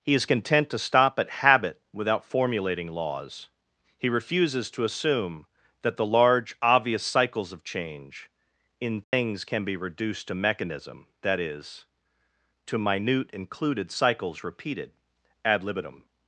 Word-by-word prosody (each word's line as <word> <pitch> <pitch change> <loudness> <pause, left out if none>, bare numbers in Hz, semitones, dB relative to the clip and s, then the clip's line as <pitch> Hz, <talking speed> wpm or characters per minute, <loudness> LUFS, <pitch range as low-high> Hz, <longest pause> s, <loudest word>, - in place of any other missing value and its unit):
He 145 - +2
is 125 -6 +2
content 150 +8 +3
to 115 - -4
stop 130 +3 +5
at - - -2
habit - - +6
without 110 +1 -1
formulating 100 -9 -1
laws; 80 -1 -7 0.5
he 125 - -1
refuses 130 +1 0
to 120 - -3
assume 105 - -1 0.4
that - - -2
the 110 - 0
large 120 +1 +5
obvious 120 -2 +4
cycles 115 -7 +1
of 90 -3 -16
change 75 -5 -9 0.5
in 115 -3 -4
things 110 -3 -1
can 110 -4 -3
be 100 -1 -3
reduced 95 +3 -6
to - - -5
mechanism, 105 +4 -3 0.2
that 95 -3 +1
is, 75 -3 -9 0.8
to 115 - -3
minute 105 +6 0
included 100 - -4
cycles - - 0
repeated - - -8 0.5
ad 105 -3 +3
libitum. 105 -1 -7
110 Hz, 135 wpm, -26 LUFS, 95-125 Hz, 0.8 s, habit